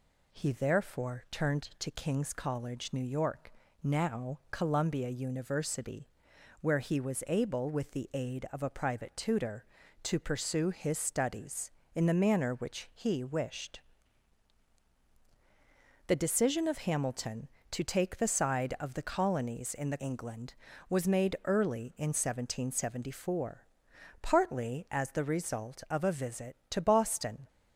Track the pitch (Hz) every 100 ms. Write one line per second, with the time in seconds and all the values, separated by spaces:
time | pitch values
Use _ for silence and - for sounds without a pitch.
0 | _ _ _ - 147 123 135 180 - -
1 | 123 123 - - 151 147 - - - -
2 | - 139 143 - 139 123 120 120 - 135
3 | 127 143 156 - - - _ _ 143 147
4 | 170 - 127 143 - - 165 147 160 147
5 | 123 127 131 127 123 143 151 - 117 104
6 | - _ _ - - - 151 147 - 143
7 | 131 131 - 190 233 127 135 151 139 143
8 | - 139 127 127 - - 135 - 143 123
9 | - - - 220 113 107 - - - -
10 | - 165 - 147 - 160 170 180 147 156
11 | - - 131 107 147 - - - _ 160
12 | 170 170 196 208 127 123 120 - - -
13 | 233 151 127 156 123 - - - - _
14 | _ _ _ _ _ _ _ _ _ _
15 | _ _ _ _ _ _ _ _ - -
16 | - 170 165 - 240 302 330 302 - 151
17 | 135 - 117 110 139 - _ - 165 190
18 | 185 - 226 - 139 131 127 - 143 143
19 | - - 196 170 120 120 123 - 143 139
20 | 135 123 117 113 123 - - - - 185
21 | 180 190 190 - - 202 196 117 117 -
22 | 151 151 135 123 123 - 127 - 123 123
23 | 131 - - 180 120 - _ _ _ -
24 | - - - 320 370 127 117 131 - 139
25 | 135 - 143 165 - 117 110 135 - 156
26 | 185 151 127 117 120 - _ 202 175 220
27 | 220 - 113 107 135 _ _